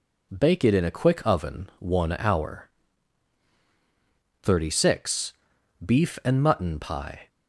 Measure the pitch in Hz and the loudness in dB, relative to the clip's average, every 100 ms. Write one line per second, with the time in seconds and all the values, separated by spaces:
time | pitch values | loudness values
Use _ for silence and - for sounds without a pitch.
0 | _ _ _ 98 147 180 113 98 85 - | _ _ _ 0 2 4 4 4 2 2
1 | 170 170 117 90 76 - 92 _ 92 90 | 2 2 0 0 -2 -10 -14 _ -2 0
2 | 82 85 110 87 76 - - _ _ _ | 0 -2 0 0 -2 -10 -20 _ _ _
3 | _ _ _ _ _ _ _ _ _ _ | _ _ _ _ _ _ _ _ _ _
4 | _ _ _ _ - 90 78 - 180 104 | _ _ _ _ 0 2 0 0 0 0
5 | - - - _ _ _ _ _ 87 123 | -4 -6 -8 _ _ _ _ _ 0 2
6 | 170 - 127 131 147 - 90 78 - 71 | 2 -2 -2 2 2 0 -4 -6 -6 -8
7 | 73 - - _ | -8 -14 -20 _